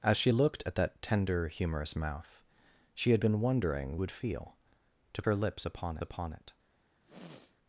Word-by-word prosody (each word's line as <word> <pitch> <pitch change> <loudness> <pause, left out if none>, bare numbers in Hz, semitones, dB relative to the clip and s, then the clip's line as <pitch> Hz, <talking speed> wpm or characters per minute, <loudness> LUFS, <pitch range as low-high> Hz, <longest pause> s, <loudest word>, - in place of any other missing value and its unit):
As 105 -1 +6
she 125 - +6
looked 140 +6 +4
at - - -5
that - - 0
tender, 95 -5 +1
humorous 80 -1 -2
mouth, 75 0 -6 0.5
she 120 - +3
had 115 - +6
been 105 -1 +3
wondering 80 - 0
would 95 +1 -3
feel - - -6 0.6
to - - -5
her 110 - +3
lips 100 -2 -1
upon 85 -3 -6
upon 85 -2 -7
it? - - -18
95 Hz, 155 wpm, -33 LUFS, 80-110 Hz, 0.6 s, As